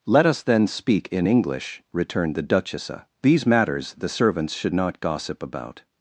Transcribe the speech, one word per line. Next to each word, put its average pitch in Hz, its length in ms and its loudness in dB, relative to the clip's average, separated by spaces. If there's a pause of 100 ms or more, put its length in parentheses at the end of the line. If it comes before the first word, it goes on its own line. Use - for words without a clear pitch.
"Let 135 200 4
us 156 160 2
then 110 260 4
speak - 440 -2
in 90 180 0
English," 80 560 0 (100)
returned 85 420 -2
the 80 80 -4
Duchessa. - 640 -4 (160)
"These 143 240 4
matters 101 540 2
the 90 100 -6
servants 82 440 0
should 87 220 -4
not 90 260 -2
gossip 78 420 -6
about." 64 400 -12 (200)